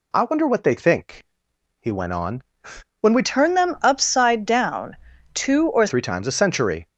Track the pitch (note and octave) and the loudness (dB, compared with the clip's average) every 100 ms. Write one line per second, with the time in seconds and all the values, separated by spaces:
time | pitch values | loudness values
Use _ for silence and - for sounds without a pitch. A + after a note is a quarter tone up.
0 | _ - B3 D#4 D#4 A3+ D3 A#2 E3+ C3 | _ -2 0 0 0 0 0 2 2 0
1 | - - _ _ _ _ _ _ A#2 G2 | -2 -20 _ _ _ _ _ _ -6 -4
2 | F2+ F2 F2 B2 _ _ - - - _ | -4 -4 -4 -8 _ _ -20 -20 -20 _
3 | G#3+ A#3+ G#3 B3+ D#4 F#4 F4+ D#4 A#3 C#4 | 2 2 0 0 2 2 0 0 0 0
4 | - B3+ A#3+ A#3 G#3 A#3+ G3 G2 G2+ - | 0 2 2 0 0 0 0 -6 -10 -14
5 | - - _ - - C#4+ D#4+ - A3 B2 | -20 -20 _ -8 0 0 2 2 2 0
6 | A#2 F2+ A2 - G3+ - A2 D#2+ - | -2 -4 -4 0 0 2 -2 -2 -8